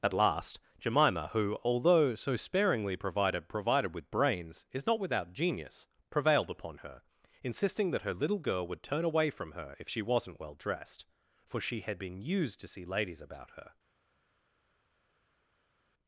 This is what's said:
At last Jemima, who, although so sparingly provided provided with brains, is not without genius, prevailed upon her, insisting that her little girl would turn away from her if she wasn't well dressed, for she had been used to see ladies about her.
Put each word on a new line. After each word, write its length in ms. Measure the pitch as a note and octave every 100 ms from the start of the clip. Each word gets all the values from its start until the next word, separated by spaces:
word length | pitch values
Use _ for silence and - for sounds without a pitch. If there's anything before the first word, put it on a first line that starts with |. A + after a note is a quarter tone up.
At 100 | G2+
last 460 | F#2 G#2 D#2+ - - _ _
Jemima, 520 | A#2 B2+ D3 F2 D2+
who, 240 | A2 G2+ G#2+
although 540 | B2 B2 D3 E3+ C#3+ A2
so 220 | - B2
sparingly 580 | - F#3 G#3 A#2+ G2+ F#2
provided 540 | G2 F#2 F#2+ F2+ -
provided 440 | A2 G2+ C#3 G2+
with 160 | E2+ -
brains, 560 | G#2+ C#3 F#2 E2 - -
is 140 | C3 A3
not 120 | A3+
without 360 | F#3 A2+ F2
genius, 540 | F#2 F3 G2+ C#2+ - - _ _
prevailed 400 | D3+ C#3+ D3 F#2
upon 280 | F2 F2 D2
her, 240 | D2 B1 _ _ _ _
insisting 480 | B2+ A#2 G3 - F#3+
that 120 | B2+
her 100 | G#2
little 240 | F#2 D#3 G3+
girl 280 | C3 F#2 F2
would 160 | F2
turn 220 | - D3+
away 260 | E3+ D#3 D#3
from 220 | - E2
her 240 | F2 C#2+ -
if 120 | -
she 120 | A#2
wasn't 380 | G#2 B2 F#2 D#2+
well 160 | D#2 D2
dressed, 480 | G#2 E2 - - - _ _ _ _
for 140 | A#2+
she 220 | - A#2
had 160 | G#2+ F#2+
been 240 | F#2 F#2
used 400 | A#2 G3 C3+ -
to 60 | F2
see 180 | - F2
ladies 340 | F#2+ G2+ D#2
about 320 | C#2+ C#2+ B1+ -
her. 160 | - _ _ _ _ _ _ _ _ _ _ _ _ _ _ _ _ _ _ _ _ _ _ _